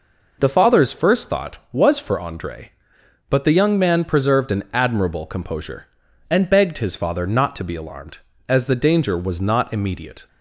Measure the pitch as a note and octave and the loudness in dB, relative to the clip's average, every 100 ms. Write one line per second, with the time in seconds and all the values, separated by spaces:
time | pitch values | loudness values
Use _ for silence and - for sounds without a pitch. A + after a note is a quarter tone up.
0 | _ _ _ _ C3+ F#3 A3 A3+ C3 - | _ _ _ _ 0 4 4 4 2 2
1 | F#3 A#3+ - C2 D2 - _ B2 G#3+ D#4 | 2 2 -2 -6 -8 -14 _ 2 2 2
2 | - F2 E2+ D#2+ C#2+ A1+ - _ _ _ | -4 -4 -4 -8 -10 -12 -20 _ _ _
3 | _ _ _ C#3 D3 E3+ G#3 G3+ F3+ E3+ | _ _ _ 0 2 2 2 2 2 0
4 | E3+ D3+ C3+ C3+ B2+ G2 - A#2+ B2+ A2 | 0 0 2 2 2 -4 -2 -2 0 0
5 | F#2 E2 D#2+ G2 E2+ D#2+ D#2 A#1+ - _ | 0 -2 -6 -8 -6 -8 -8 -14 -18 _
6 | _ _ _ F3+ F#3+ G3 F#3+ D#3 G#2 - | _ _ _ 0 4 4 4 -2 -6 -4
7 | E2+ F2 F2+ A#2 - - F2 E2 D#2 C#2 | -4 -2 0 0 0 -4 -8 -8 -10 -14
8 | D2+ - _ _ - C3 B2 B2 D3+ E3 | -16 -20 _ _ -2 0 0 2 2 2
9 | B2 F2 F#2 E2+ G2 A2+ - G#2+ G2+ E2+ | 2 -2 -2 -2 0 0 -2 -4 -4 -6
10 | - - - _ | -12 -18 -20 _